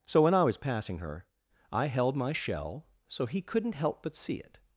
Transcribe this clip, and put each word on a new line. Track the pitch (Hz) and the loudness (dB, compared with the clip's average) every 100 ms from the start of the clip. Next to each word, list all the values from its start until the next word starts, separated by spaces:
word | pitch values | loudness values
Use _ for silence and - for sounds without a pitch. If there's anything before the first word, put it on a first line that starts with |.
So | - 165 | 4 6
when | 156 | 6
I | 185 | 6
was | 151 - | 4 2
passing | 143 113 107 85 | -2 -2 -4 -6
her | 82 80 - _ _ _ _ | -6 -10 -14 _ _ _ _
I | 110 143 | -2 0
held | 123 127 139 | 2 2 2
my | 127 | -2
shell | 156 - 82 76 113 - _ _ | -2 -2 -4 -4 -10 -16 _ _
so | - 123 | -6 -4
he | 190 | -4
couldn't | - 226 226 | -2 -2 -2
help | 143 151 - | -2 -2 -2
but | 160 - | -10 -8
see | - 98 | -6 -8
it. | - - _ | -8 -20 _